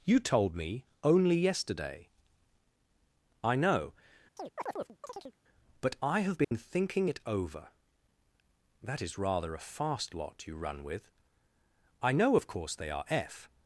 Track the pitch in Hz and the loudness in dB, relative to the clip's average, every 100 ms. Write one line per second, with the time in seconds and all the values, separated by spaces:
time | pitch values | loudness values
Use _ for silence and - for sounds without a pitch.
0 | - 247 - 123 101 85 80 117 _ _ | 6 4 6 4 4 0 -6 -6 _ _
1 | 147 180 180 170 180 185 - 85 76 - | 4 6 6 4 2 0 -4 -4 -4 -8
2 | - _ _ _ _ _ _ _ _ _ | -18 _ _ _ _ _ _ _ _ _
3 | _ _ _ _ 113 127 180 127 76 - | _ _ _ _ 0 2 4 2 -2 -12
4 | - - _ - - - - 349 - 214 | -20 -20 _ -12 -12 -8 -8 -8 -10 -12
5 | 571 403 262 _ _ _ _ _ 131 - | -14 -14 -14 _ _ _ _ _ -4 -2
6 | 139 185 190 190 147 117 - 180 190 - | 0 0 0 0 0 0 -2 0 2 2
7 | 185 - - 104 87 78 - _ _ _ | 0 0 -2 -2 -2 -6 -16 _ _ _
8 | _ _ _ _ _ _ _ _ 104 101 | _ _ _ _ _ _ _ _ -8 -6
9 | 90 - 98 92 82 80 - - 151 135 | -6 -2 0 0 -2 -8 -12 -4 -2 -2
10 | - 85 73 - - 78 78 71 71 92 | -4 -6 -8 -10 -12 -6 -6 -6 -6 -8
11 | - _ _ _ _ _ _ _ _ _ | -10 _ _ _ _ _ _ _ _ _
12 | 123 139 240 214 - 95 78 - 76 71 | 2 4 4 4 2 -8 -8 -8 -6 -6
13 | - 151 76 - - _ | -2 -2 -2 -12 -20 _